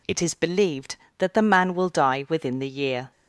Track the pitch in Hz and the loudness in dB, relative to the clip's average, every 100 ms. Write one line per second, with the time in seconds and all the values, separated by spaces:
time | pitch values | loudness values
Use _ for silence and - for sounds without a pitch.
0 | - 196 170 - 165 185 196 135 - - | -6 -2 -2 -2 -2 2 0 -2 -10 -16
1 | _ _ 185 220 214 185 180 180 185 165 | _ _ 0 2 4 4 2 0 -2 2
2 | 135 135 139 160 135 127 135 135 139 123 | 2 0 -4 -4 -4 -4 -6 -4 -4 -4
3 | 131 _ | -8 _